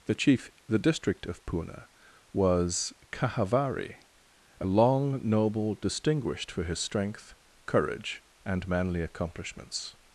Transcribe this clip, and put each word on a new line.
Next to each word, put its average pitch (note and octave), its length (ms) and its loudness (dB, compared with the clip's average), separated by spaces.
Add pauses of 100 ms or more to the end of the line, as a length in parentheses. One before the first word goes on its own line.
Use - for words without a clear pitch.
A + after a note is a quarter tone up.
The A2 100 0
chief - 360 2 (160)
the A2 120 2
district C#3 460 0
of - 200 -8
Puna - 420 -6 (460)
was F2+ 600 2 (180)
Kahavari, A#2+ 880 -2 (600)
a F#2 80 -2
long B2+ 640 4
noble G#2+ 460 2
distinguished - 760 -2
for F2+ 120 -4
his E2 160 -2
strength, - 560 -4 (320)
courage - 560 -2 (200)
and F#2 240 -4
manly F2+ 340 0
accomplishments. - 920 -8 (180)